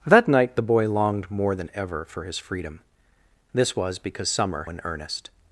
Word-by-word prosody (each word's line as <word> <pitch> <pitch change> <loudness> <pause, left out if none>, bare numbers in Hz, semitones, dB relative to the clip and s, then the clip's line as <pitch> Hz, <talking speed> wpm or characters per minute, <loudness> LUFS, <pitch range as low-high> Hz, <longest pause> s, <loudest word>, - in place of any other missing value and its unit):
That 230 +3 +10
night 125 -2 +5
the 120 - +1
boy 115 -1 +4
longed 105 -2 0
more 100 -1 0
than 90 -4 -7
ever 90 -6 -5
for - - -9
his - - -5
freedom. 80 -4 -8 0.7
This 125 0 +2
was 90 0 -3
because - - -4
summer - - -1
in 85 0 -10
earnest. 75 -3 -6
100 Hz, 185 wpm, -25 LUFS, 85-115 Hz, 0.7 s, That